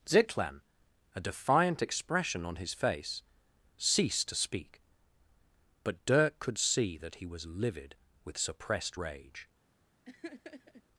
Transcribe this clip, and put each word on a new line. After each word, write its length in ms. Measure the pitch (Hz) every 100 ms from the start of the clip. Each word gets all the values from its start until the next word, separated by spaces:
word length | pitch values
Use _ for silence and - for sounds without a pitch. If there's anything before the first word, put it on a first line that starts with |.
| -
Zitlan, 540 | 190 226 - 80 69 _ _ _ _ _
a 60 | 98
defiant 600 | 98 - - 143 180 -
expression 640 | 113 - - 180 175 90 85
on 100 | 85
his 160 | 90
face, 500 | - 127 76 - - _ _ _ _ _ _
ceased 540 | - - 156 - -
to 40 |
speak, 480 | - - 98 - - _ _ _ _ _ _ _ _ _ _
but 200 | - 87 -
Dirk 340 | 135 151 _
could 180 | - 107
see 380 | - - 104 80
that 180 | 82 -
he 100 | 90
was 200 | 85 82
livid 500 | 85 117 80 69 - _ _
with 140 | - -
suppressed 600 | - 80 - 101 -
rage. 540 | - 82 69 65 - - _ _ _ _ _ - - 339 285 - 277 - 240 _